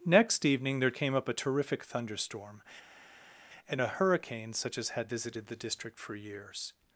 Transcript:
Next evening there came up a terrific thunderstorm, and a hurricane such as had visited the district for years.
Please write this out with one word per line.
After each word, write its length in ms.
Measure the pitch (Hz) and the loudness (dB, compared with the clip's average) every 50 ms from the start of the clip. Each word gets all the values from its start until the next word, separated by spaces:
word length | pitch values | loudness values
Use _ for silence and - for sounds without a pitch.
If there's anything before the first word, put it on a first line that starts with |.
| - | 4
Next 420 | 175 170 208 233 226 - - - | 8 8 8 8 8 0 2 4
evening 340 | 147 139 123 131 135 135 131 | 4 2 4 2 0 2 4
there 100 | 131 127 | 4 2
came 240 | 127 - 151 135 135 | 2 2 0 2 2
up 160 | 131 127 - | 2 0 0
a 40 | 120 | -4
terrific 500 | - - 139 131 143 139 - 143 - - | -2 0 0 0 0 0 0 -2 -4 -4
thunderstorm, 800 | - - 123 120 107 107 101 - - - 107 101 104 104 104 - - - - - - - - - - - - - - - - - - - - - - | -6 -4 -4 -4 -4 -6 -6 -6 -6 -8 -12 -12 -12 -16 -18 -20 -20 -20 -20 -20 -20 -20 -20 -20 -20 -20 -20 -20 -20 -20 -20 -20 -20 -20 -20 -10 -6
and 140 | 151 131 | -2 0
a 80 | 127 110 | 0 -2
hurricane 640 | - - 190 190 180 165 - - 120 113 110 113 | 2 2 4 4 4 2 0 -6 -10 -8 -8 -8
such 260 | 110 - - 123 - 127 | -8 -4 -4 -4 -4 -4
as 120 | 113 - | -6 -4
had 200 | - 120 113 107 | -4 -4 -4 -2
visited 380 | 120 113 - 120 113 113 104 | -4 -6 -6 -6 -8 -8 -8
the 80 | - 117 | -8 -10
district 440 | 110 - 110 - - - 117 113 - | -8 -6 -8 -6 -8 -8 -14 -12 -14
for 160 | - - 107 | -12 -10 -10
years. 580 | 104 104 104 101 101 101 98 - - - - - _ _ _ _ | -10 -10 -10 -12 -12 -12 -12 -12 -12 -12 -12 -14 _ _ _ _